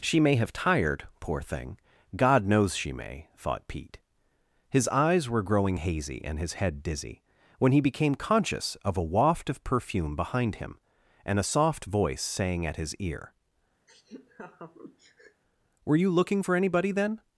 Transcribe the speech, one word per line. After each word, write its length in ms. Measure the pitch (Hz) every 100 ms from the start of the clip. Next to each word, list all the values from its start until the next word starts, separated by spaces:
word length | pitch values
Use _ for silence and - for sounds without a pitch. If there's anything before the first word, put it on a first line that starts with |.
"She 180 | - 160
may 160 | 147
have 160 | 131 107
tired, 560 | - 180 170 80 71 - _
poor 240 | - 73
thing; 340 | - 71 64 98 _ _ _
God 320 | 95 131 135 101
knows 280 | 104 101
she 160 | - 73
may," 360 | 64 52 67 - _
thought 320 | 78 58 -
Pete. 320 | 73 - - _ _ _ _ _ _ _
His 180 | 135 113
eyes 400 | 131 156 180 127
were 140 | 117
growing 340 | 95 104 98
hazy 500 | 90 87 80 73 64
and 140 | - 78
his 160 | 82
head 300 | - 95 71
dizzy, 400 | 85 73 57 - _ _ _ _
when 140 | 131
he 80 | 143
became 340 | 139 - 151
conscious 640 | 135 - 220 175 - - -
of 120 | 101 92
a 80 |
waft 460 | 82 95 147 170 -
of 140 | 135
perfume 520 | - 123 - 98 78 76
behind 400 | 85 123 120 -
him, 240 | - - _ _ _ _ -
and 140 | 101
a 140 | 95
soft 320 | 147 160 147 -
voice 360 | 104 85 64
saying 420 | - - 95 87
at 120 | 82 71
his 180 | 78 -
ear, 380 | 92 73 - _ _ _ _ _ _ _ _ 240 _ - 175 _ 165 - - _ _ _ - _ _ _ _ _
"Were 120 | - 151
you 120 | 190
looking 360 | 175 180 202
for 120 | 185
anybody, 380 | 180 190 175 196
then?" 300 | 196 208 220 _